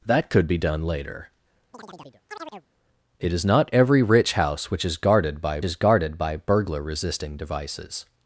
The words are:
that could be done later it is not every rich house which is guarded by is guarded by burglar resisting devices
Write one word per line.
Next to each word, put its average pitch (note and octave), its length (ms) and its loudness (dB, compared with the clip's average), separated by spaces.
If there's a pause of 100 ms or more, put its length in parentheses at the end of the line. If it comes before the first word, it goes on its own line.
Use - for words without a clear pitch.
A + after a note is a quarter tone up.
that B2+ 240 0
could F2+ 180 4
be F2 100 0
done D#2+ 260 -2
later D#2 460 -8 (1900)
it F2 140 -2
is F2 120 -2
not A#2 280 4
every B2+ 300 4
rich A2+ 300 4
house D2 380 -2
which F#2 140 -4
is E2+ 120 -2
guarded E2 440 2
by D2+ 220 -4
is F2 120 -4
guarded F2 420 2
by D#2 200 -4
burglar F2 460 0
resisting D2+ 540 -6
devices D2+ 680 -10 (200)